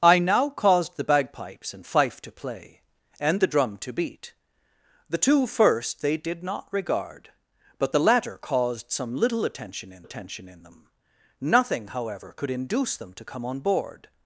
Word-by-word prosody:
I 170 +1 +10
now 195 +11 +3
caused 180 - +3
the - - -2
bagpipes 145 -4 -1
and - - -17
fife - - +2
to - - -13
play, - - -11 0.4
and 155 +6 +2
the 190 - +6
drum 135 - +1
to 125 - -7
beat. 475 - -5 0.7
The - - -2
two 280 -1 +5
first 220 - +3
they 150 +1 +1
did 170 +2 -6
not 190 +2 -5
regard; 200 -2 -3 0.5
but - - 0
the - - +4
latter - - +3
caused 120 -2 -2
some 125 -2 -2
little 230 - +1
attention 95 -1 -7
in 95 -2 -20
attention 95 +1 -11
in 90 -2 -20
them; 85 -2 -25 0.5
nothing 150 - +2
however 115 -5 -7
could 140 - -5
induce 130 - -1
them 90 - -13
to 90 - -15
come 125 -2 -9
on 130 +2 -4
board. 195 +7 -2
145 Hz, 175 wpm, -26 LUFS, 120-195 Hz, 0.7 s, I